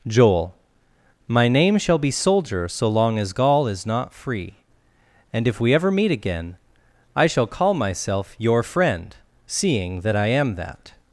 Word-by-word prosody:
"Joel, 100 -7 +4 0.7
my 120 +1 +4
name 165 +12 +4
shall 175 -4 +2
be 145 -2 0
'Soldier' 140 - 0
so 115 +6 -2
long 110 0 +1
as 100 -2 -4
Gaul 140 +6 +3
is 100 -3 -6
not 115 +3 -4
free; 110 -10 -8 0.8
and 115 +1 -2
if 120 -5 -1
we 120 +4 +3
ever 185 +5 +2
meet 195 -1 +2
again, 90 - -6 0.6
I 155 +2 +6
shall 125 -7 0
call 185 - +1
myself 100 - -4
'Your 115 +1 +1
Friend,' 115 - -1 0.3
seeing 90 0 -2
that 110 -1 0
I 105 0 +1
am 130 -2 +1
that." 90 -1 -13
115 Hz, 160 wpm, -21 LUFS, 100-145 Hz, 0.8 s, I